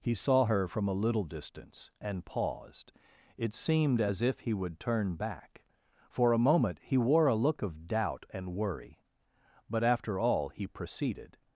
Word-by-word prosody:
He 120 -1 0
saw 130 +5 +4
her 100 -4 +2
from 100 +3 -2
a 95 -1 -1
little 110 0 +1
distance, 75 - -12
and 100 -4 -5
paused; - - -5 0.5
it 115 -2 -3
seemed 150 -3 +2
as 100 0 0
if 130 +2 +1
he 115 - -2
would 90 -5 -4
turn 110 -6 -1
back; - - -8 0.5
for 120 -1 +3
a 115 - +3
moment 120 - +4
he 135 - 0
wore 145 +6 +5
a 130 - +4
look 140 +7 +1
of 80 -6 -6
doubt 110 0 -2
and 90 -1 -7
worry. 100 -4 -5 0.7
But 115 +1 0
after 115 -5 +1
all - - +1
he - - -7
proceeded. - - -6
110 Hz, 170 wpm, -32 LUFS, 95-120 Hz, 0.7 s, wore